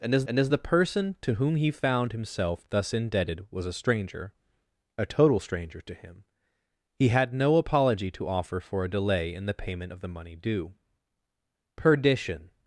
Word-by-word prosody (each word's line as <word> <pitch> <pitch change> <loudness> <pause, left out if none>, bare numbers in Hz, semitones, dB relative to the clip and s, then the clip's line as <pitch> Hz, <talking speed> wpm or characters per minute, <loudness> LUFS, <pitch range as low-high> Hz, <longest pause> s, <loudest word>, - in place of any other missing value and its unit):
And 120 +4 +1
as 135 0 +2
and 120 +3 +1
as 135 0 +2
the 145 - +3
person 190 +3 +1
to 125 - -1
whom 140 +7 +1
he 155 0 +2
found 125 -5 0
himself 105 -6 -5
thus 100 +2 -1
indebted 100 -6 -2
was 90 -1 -6
a 90 - -6
stranger 100 -3 -3 0.6
a - - -3
total 150 -1 +5
stranger 85 -4 -8
to - - -14
him, 90 +4 -21 0.8
he 130 -2 +6
had 130 +1 +3
no 140 +5 +4
apology 130 - +2
to - - -8
offer 90 -1 -3
for 95 +1 -4
a - - -4
delay 95 -4 -1
in 95 +3 -9
the 100 - -1
payment 90 -2 -9
of 90 +1 -15
the - - -8
money 85 -1 -13
due. 95 -1 -4 1.0
"Perdition!" 135 - +2
105 Hz, 180 wpm, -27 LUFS, 90-135 Hz, 1.0 s, he